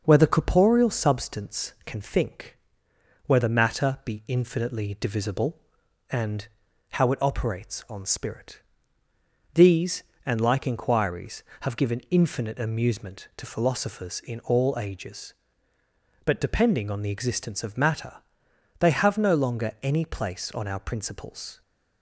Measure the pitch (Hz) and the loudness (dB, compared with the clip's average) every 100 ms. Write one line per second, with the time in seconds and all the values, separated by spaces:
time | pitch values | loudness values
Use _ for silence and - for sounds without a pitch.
0 | - 151 156 - - 180 208 240 240 - | 6 6 8 4 4 4 6 6 2 2
1 | 151 131 - 107 104 - - _ - 110 | 0 0 -4 -10 -10 -10 -12 _ -10 -10
2 | - - - - - _ _ _ _ _ | -2 -2 -2 -8 -20 _ _ _ _ _
3 | _ _ - 131 113 117 113 - 139 135 | _ _ 2 2 4 2 2 2 -2 -2
4 | - 107 - 123 120 - 117 110 101 101 | -8 -10 -4 -4 -2 -4 -4 -4 -6 -4
5 | 113 104 101 95 131 - _ _ _ _ | -4 -2 -4 -2 -2 -2 _ _ _ _
6 | _ 127 110 104 - _ _ _ _ - | _ -4 -2 -4 -8 _ _ _ _ 0
7 | 127 135 139 - 123 92 - - - 107 | 2 2 0 0 -4 -4 -10 -14 -12 -10
8 | 95 - 113 - - - _ _ _ _ | -6 -4 -4 -8 -18 -20 _ _ _ _
9 | _ _ _ _ _ - 180 165 180 - | _ _ _ _ _ 8 8 8 0 -8
10 | _ _ - 113 117 131 139 113 - 117 | _ _ -4 0 2 2 -2 -4 0 0
11 | 98 87 95 - _ - 135 117 127 120 | 0 -4 -12 -16 _ -8 -8 -2 -2 -2
12 | - 175 170 - 110 113 110 113 120 104 | 0 2 2 0 -6 -4 -4 0 0 0
13 | 95 92 - - - - 120 123 107 - | -10 -16 -20 -18 -10 -2 -2 -2 -8 -8
14 | 90 - - 117 - 123 131 123 104 95 | -10 -10 -10 -12 0 2 2 -2 -6 -8
15 | 107 107 - _ _ _ _ _ _ _ | -14 -16 -18 _ _ _ _ _ _ _
16 | _ _ - 139 135 - 233 147 104 101 | _ _ -2 0 0 2 2 2 -2 -4
17 | 104 101 123 - - 104 110 107 147 156 | -4 -2 -2 -4 -6 -8 -8 0 0 0
18 | 131 - _ _ _ _ _ _ 170 139 | -10 -18 _ _ _ _ _ _ 2 4
19 | 202 202 208 160 131 120 113 - 135 156 | 2 4 2 2 2 -2 -4 -4 -2 -2
20 | 165 - 101 87 - - 101 98 - 113 | -2 -4 -6 -6 -10 -8 -6 -6 -6 -6
21 | - 101 - - - - _ _ _ _ | -8 -10 -14 -14 -16 -18 _ _ _ _